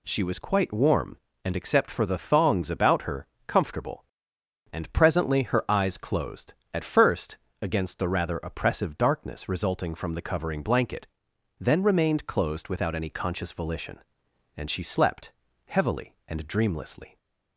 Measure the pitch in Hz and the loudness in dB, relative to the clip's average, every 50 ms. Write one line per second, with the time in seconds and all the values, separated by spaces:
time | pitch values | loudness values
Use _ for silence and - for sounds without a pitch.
0 | _ - - - 95 87 90 - - - - 196 190 - - 107 131 156 139 82 | _ -4 -2 -2 0 -2 -2 -4 -2 0 0 0 0 0 0 2 4 4 4 4
1 | 58 50 50 _ _ _ _ _ _ 95 87 92 - - - 139 - - - - | 2 -4 -10 _ _ _ _ _ _ -4 -4 -2 -2 2 2 2 2 2 -2 -2
2 | 110 87 110 104 - - 151 151 170 156 113 90 78 76 85 - 101 123 165 - | 0 0 0 -4 0 2 4 4 6 4 2 2 0 -2 0 2 4 4 4 2
3 | - - 73 67 - _ _ _ _ - - 196 170 - - 78 - - - - | 0 -4 -6 -6 -8 _ _ _ _ 2 2 2 2 2 -6 -8 -8 -8 -12 -12
4 | _ _ _ _ _ _ _ _ _ _ _ _ _ _ - 80 80 - - - | _ _ _ _ _ _ _ _ _ _ _ _ _ _ -8 -8 -8 -2 4 6
5 | 160 165 156 175 - - 135 135 123 - - 120 - - 104 101 95 98 90 - | 6 6 6 4 2 2 2 0 0 2 0 0 2 2 2 2 2 0 -2 -4
6 | - - 101 85 71 57 50 - - - - _ _ _ - 85 - - - 220 | -4 -4 -2 -2 -2 -4 -8 -12 -14 -16 -20 _ _ _ -8 -8 -6 2 4 6
7 | 226 123 87 - - - - _ _ _ _ _ - 92 92 101 95 92 - - | 6 6 4 0 -6 -10 -10 _ _ _ _ _ -4 -2 0 0 0 -2 -2 -2
8 | 98 90 92 92 87 82 85 80 - 82 - - - 117 - - 101 82 76 - | -2 0 2 0 0 0 -2 -4 -6 -8 -8 0 0 0 0 0 -4 -6 -2 2
9 | 123 131 151 - _ - 58 - - - 95 87 - 95 92 - 92 82 80 - | 2 2 2 0 _ -10 -10 -10 -4 -4 -2 0 0 0 0 -2 -4 -6 -4 -4
10 | - 87 82 80 - - 90 82 76 80 78 76 73 - 120 127 123 - - - | -4 -4 -4 -4 -4 -4 -6 -4 -2 -4 -4 -4 0 0 2 2 2 -2 -6 -12
11 | - _ _ _ _ _ _ _ _ _ _ _ 95 120 143 180 190 208 190 175 | -12 _ _ _ _ _ _ _ _ _ _ _ 2 2 2 4 4 4 4 4
12 | 160 156 156 151 - - - 110 87 76 78 80 - - 92 85 92 82 80 80 | 4 4 2 0 -2 -2 0 0 2 2 0 -4 -4 -6 -2 -2 -2 -2 -2 -4
13 | 80 80 _ - - 92 87 - 90 - - - 85 78 82 80 - - - - | -6 -6 _ -4 -4 -4 -2 -2 -6 -6 -6 -4 -4 -4 -4 -4 -6 -10 -14 -16
14 | _ _ _ _ _ _ _ _ _ _ _ - 76 76 - - 85 - - - | _ _ _ _ _ _ _ _ _ _ _ -8 -6 -4 -4 -4 -2 -2 2 2
15 | 151 - - - - - _ _ _ _ _ _ _ _ - 190 170 123 82 60 | 2 2 0 -6 -20 -20 _ _ _ _ _ _ _ _ 0 0 2 2 -2 -2
16 | - - _ _ _ - 87 90 82 76 - 104 113 107 82 76 62 - - - | -6 -12 _ _ _ -8 -6 -6 -6 -2 0 0 2 2 0 -4 -6 -10 -12 -14
17 | - - _ _ _ _ _ _ _ _ _ | -16 -18 _ _ _ _ _ _ _ _ _